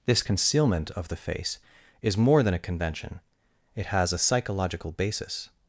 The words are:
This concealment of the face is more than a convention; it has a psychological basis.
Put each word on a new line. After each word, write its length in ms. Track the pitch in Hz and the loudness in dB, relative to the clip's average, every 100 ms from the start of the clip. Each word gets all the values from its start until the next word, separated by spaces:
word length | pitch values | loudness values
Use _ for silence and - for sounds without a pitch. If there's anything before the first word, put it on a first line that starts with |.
This 180 | - 117 | 2 0
concealment 680 | - 95 - 151 143 87 - | 2 0 2 4 4 2 -2
of 180 | - 82 | -8 -8
the 60 | 82 | -6
face 440 | - 85 85 - _ - _ _ | -6 -6 -6 -10 _ -20 _ _
is 140 | 110 98 | -2 2
more 260 | 120 151 | 6 6
than 120 | 110 | 4
a 60 | 87 | 0
convention; 600 | - 87 82 78 - - _ _ _ _ _ - | -2 -4 -4 -4 -10 -14 _ _ _ _ _ -8
it 120 | 95 | -2
has 260 | 98 90 | 0 2
a 40 | 87 | 2
psychological 720 | - 123 - 98 92 87 85 | 2 2 0 -2 -2 -4 -8
basis. 580 | 80 98 - - - - _ | -4 -4 -4 -8 -10 -12 _